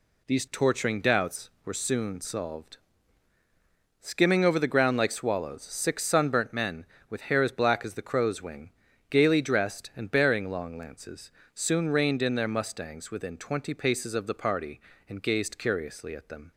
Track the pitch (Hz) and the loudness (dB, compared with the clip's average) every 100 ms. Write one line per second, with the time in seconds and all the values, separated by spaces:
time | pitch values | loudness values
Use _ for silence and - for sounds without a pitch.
0 | _ _ - 131 - - 135 123 120 107 | _ _ -2 -2 -2 2 2 2 -2 0
1 | 123 113 90 - - _ - 95 - 127 | 4 4 2 -6 -16 _ -10 -6 -2 -2
2 | 107 92 - 110 82 80 - - _ _ | -2 -8 -8 -6 -6 -10 -14 -20 _ _
3 | _ _ _ _ _ _ _ _ _ _ | _ _ _ _ _ _ _ _ _ _
4 | - - 170 185 180 160 147 135 131 123 | -14 2 4 6 4 4 2 4 4 4
5 | 110 - 120 98 78 71 - - - - | 0 0 -2 -2 -4 -10 -12 -4 -4 -2
6 | - 160 147 123 113 117 107 82 - - | 2 2 4 0 0 -4 -4 -6 -14 -20
7 | _ 110 - 139 131 - 120 113 110 101 | _ -10 0 2 2 2 2 2 -2 -10
8 | - 131 117 92 90 73 80 _ _ _ | -2 0 0 -2 -10 -12 -16 _ _ _
9 | _ 139 156 160 135 117 101 - - - | _ 6 6 4 4 2 2 -4 -16 -12
10 | 104 139 143 110 95 92 85 82 78 - | 0 4 4 2 -2 -6 -6 -10 -12 -16
11 | - 90 - _ _ - - 165 160 147 | -16 -16 -18 _ _ -8 0 2 4 2
12 | 147 135 127 123 110 110 104 - 82 78 | 2 2 0 0 0 -2 -4 -8 -10 -12
13 | - 104 92 85 - 143 147 147 131 120 | -10 -8 -8 -10 -6 -4 -4 -2 0 0
14 | 117 110 101 110 113 95 76 73 - - | -2 -4 -4 -2 -2 -2 -4 -12 -20 -20
15 | _ 98 120 110 101 - 123 95 76 - | _ -6 -2 0 -2 -4 -2 -2 -4 -10
16 | 80 76 _ 76 78 | -10 -10 _ -16 -14